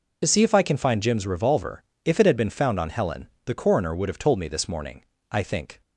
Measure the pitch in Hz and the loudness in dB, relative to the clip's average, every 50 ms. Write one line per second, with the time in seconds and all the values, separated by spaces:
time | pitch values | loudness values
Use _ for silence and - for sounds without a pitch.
0 | _ _ _ _ - 156 - 202 226 214 - 196 180 - 151 - - 135 117 101 | _ _ _ _ -2 0 4 4 4 6 4 4 4 2 -2 0 0 0 0 2
1 | 98 117 120 110 92 101 92 85 107 131 151 120 80 60 - - _ _ _ _ | 0 0 0 0 -2 -4 -4 -2 0 0 0 0 -2 -8 -12 -12 _ _ _ _
2 | _ 160 165 - 214 185 139 110 110 101 - - 147 131 104 90 82 82 - 117 | _ -2 2 4 4 4 4 4 0 -2 0 0 0 0 0 0 -4 -4 -4 -4
3 | 104 85 69 65 65 _ _ _ _ - 120 - - 202 202 135 90 80 82 87 | -4 -4 -4 -8 -12 _ _ _ _ -8 -8 -2 0 2 2 2 0 -2 -2 -2
4 | 98 90 85 - - 151 135 98 85 73 73 73 - - 87 78 76 67 62 69 | -4 -4 -4 0 0 0 2 2 -2 -6 -6 -6 -6 -6 -6 -8 -8 -10 -14 -16
5 | _ _ _ _ _ _ - 104 98 - - 87 71 - - _ _ _ _ | _ _ _ _ _ _ -4 -4 -4 -2 -6 -6 -6 -10 -18 _ _ _ _